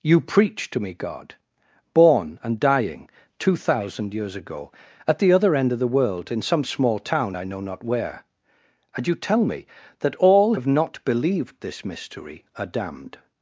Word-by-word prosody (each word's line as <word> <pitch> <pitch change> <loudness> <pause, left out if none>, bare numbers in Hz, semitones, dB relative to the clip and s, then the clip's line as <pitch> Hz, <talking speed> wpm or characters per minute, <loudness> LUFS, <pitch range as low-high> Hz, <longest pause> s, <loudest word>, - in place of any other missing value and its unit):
You 165 +2 +6
preach 205 +5 +1
to 125 - -2
me 100 -5 -6
God, - - -10 0.6
born 155 - +6
and 115 -2 -4
dying, 135 -6 +1 0.3
two 190 - +2
thousand 100 - -3
years 105 -3 -6
ago, 75 -7 -11 0.4
at 155 0 +2
the 190 -2 +5
other 185 -2 +5
end 130 -2 +1
of 125 - -1
the 125 - +1
world, 120 -9 -1
in 115 -2 -2
some 165 +2 0
small 125 -3 0
town 95 -2 -2
I 90 - -6
know 95 +1 -8
not 95 +1 -9
where; 120 0 -4 0.7
and 125 - -5
you 175 - +1
tell 215 +2 +1
me - - -5 0.3
that - - -1
all 200 +4 +6
have 130 - -4
not 150 +4 0
believed 150 +9 -1
this - - -10
mystery - - -11
are - - -6
damned. - - -8
130 Hz, 180 wpm, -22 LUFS, 105-170 Hz, 0.7 s, You